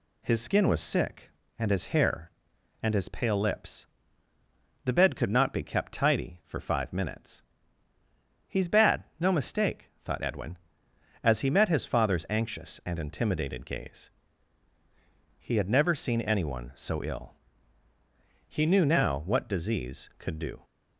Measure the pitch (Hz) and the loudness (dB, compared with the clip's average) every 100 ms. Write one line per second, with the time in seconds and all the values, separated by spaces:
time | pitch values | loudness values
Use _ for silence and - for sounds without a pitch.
0 | _ _ - 113 - 202 170 80 - 185 | _ _ 0 0 4 4 4 2 2 0
1 | - - - _ _ - 190 98 - 160 | -2 -6 -20 _ _ -4 0 0 2 2
2 | 104 73 78 _ _ _ _ _ 110 104 | 2 0 -12 _ _ _ _ _ 0 0
3 | - - 117 104 104 - - - - _ | -2 -4 0 0 0 -2 -6 -10 -12 _
4 | _ _ _ _ _ _ _ _ 127 127 | _ _ _ _ _ _ _ _ -2 4
5 | 185 - 104 120 135 95 - 104 - - | 4 4 0 2 2 -2 -2 -4 -4 0
6 | 147 131 64 85 _ - - 73 65 92 | 0 0 -4 -12 _ -10 -2 -2 -2 -4
7 | 85 50 - - _ _ _ _ _ _ | -4 -6 -16 -18 _ _ _ _ _ _
8 | _ _ _ _ _ 190 175 208 208 67 | _ _ _ _ _ -2 2 4 4 2
9 | - _ 180 170 - - 214 - _ _ | -6 _ 0 2 0 0 -2 -2 _ _
10 | - - 71 69 62 87 _ _ _ _ | -6 -4 -4 -6 -10 -10 _ _ _ _
11 | _ _ 117 110 135 165 208 151 - 123 | _ _ 2 2 2 2 4 2 2 2
12 | 107 90 - 107 113 - 78 - - 82 | 2 0 0 -2 -2 -6 -6 -6 -4 -4
13 | 76 - 113 82 69 62 - 58 - - | -4 -2 -2 0 -2 -6 -8 -8 -8 -14
14 | - _ _ _ _ _ _ _ _ _ | -16 _ _ _ _ _ _ _ _ _
15 | _ _ _ _ - 117 92 123 156 156 | _ _ _ _ -2 0 2 2 2 0
16 | - 117 107 107 78 64 60 - - 82 | 0 -2 0 0 0 -4 -8 -8 -4 -4
17 | 76 64 - _ _ _ _ _ _ _ | -4 -6 -10 _ _ _ _ _ _ _
18 | _ _ _ _ _ - 156 190 143 165 | _ _ _ _ _ -2 2 4 4 2
19 | 101 69 78 123 - 92 87 104 62 67 | 2 -2 0 -2 0 -4 -2 -2 -4 -8
20 | - _ - 78 76 55 _ _ _ | -12 _ -6 -4 -6 -8 _ _ _